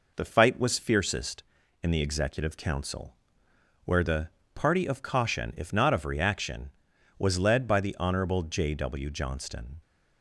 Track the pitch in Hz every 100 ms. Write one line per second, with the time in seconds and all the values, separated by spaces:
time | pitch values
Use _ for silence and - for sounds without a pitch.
0 | _ - 80 - 117 - 123 - - 107
1 | 90 - - - _ _ _ _ 85 82
2 | 73 73 69 - 78 - - 69 69 -
3 | - _ _ _ _ _ _ _ - 87
4 | 82 78 80 _ _ - 147 180 180 135
5 | - 131 117 - - - 87 101 143 113
6 | 76 69 92 101 - 62 67 _ _ _
7 | _ _ 98 90 101 123 117 101 98 -
8 | 90 92 92 92 82 - 76 76 65 69
9 | 71 71 69 65 - - 58 71 _ _
10 | _ _